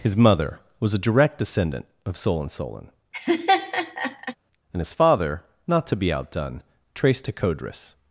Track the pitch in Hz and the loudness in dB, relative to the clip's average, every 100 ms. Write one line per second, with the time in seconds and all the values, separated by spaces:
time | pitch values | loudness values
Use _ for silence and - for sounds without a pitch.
0 | 117 98 113 87 76 - _ _ 110 104 | 2 6 6 6 0 -6 _ _ -2 0
1 | 113 113 147 - 104 - 85 65 - _ | 2 4 2 2 -2 0 0 -2 -10 _
2 | - 90 107 82 73 - 65 53 50 _ | -8 -4 -2 -2 -4 -6 -8 -10 -16 _
3 | _ - - 339 339 392 392 - 330 - | _ -8 -2 0 2 2 2 -6 -6 -8
4 | 254 - - - _ _ _ 90 82 - | -8 -8 -14 -14 _ _ _ -6 -6 2
5 | 165 131 80 76 _ _ - 170 - 110 | 4 4 0 -4 _ _ -2 -2 0 0
6 | 92 71 67 - 69 64 _ _ _ - | 0 0 -4 -6 -6 -8 _ _ _ 0
7 | 139 127 - - 95 78 57 - - _ | 0 0 -4 -2 -2 -2 -8 -12 -16 _
8 | _ | _